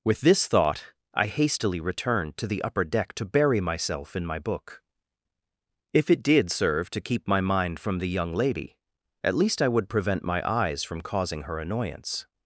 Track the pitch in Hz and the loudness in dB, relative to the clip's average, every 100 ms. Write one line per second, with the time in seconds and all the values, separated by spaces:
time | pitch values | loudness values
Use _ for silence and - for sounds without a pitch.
0 | 113 107 147 190 - 101 76 - - _ | 2 4 6 6 6 4 4 0 -10 _
1 | _ - 104 117 151 - 107 90 85 - | _ -2 -2 0 0 2 -2 0 -4 -4
2 | 127 113 78 - 104 101 - - 85 113 | 0 0 -2 -6 -4 -2 -2 -2 0 0
3 | 92 - 98 139 147 113 87 82 - 76 | -2 -6 0 2 4 2 0 -2 -4 -6
4 | 71 95 85 80 107 92 - - _ _ | -6 -6 -4 -4 -4 -6 -8 -20 _ _
5 | _ _ _ _ _ _ _ _ _ 151 | _ _ _ _ _ _ _ _ _ 0
6 | 151 160 139 151 90 - 92 76 87 107 | 2 2 4 4 4 0 0 0 -2 -8
7 | - 120 - 98 95 98 90 82 107 92 | -4 -4 0 0 2 0 0 -4 -4 -2
8 | 90 90 85 85 135 85 64 _ _ _ | -2 -2 -2 0 0 -2 -8 _ _ _
9 | _ _ - 95 208 - 135 117 101 110 | _ _ -2 2 0 2 2 2 0 -2
10 | 95 95 87 87 - 113 92 71 - 82 | 0 -2 -2 -2 0 0 -2 -4 -6 -8
11 | - 101 90 78 73 80 80 113 98 67 | -4 -2 -2 -4 -6 -6 -4 -4 -4 -6
12 | - - - _ | -10 -10 -12 _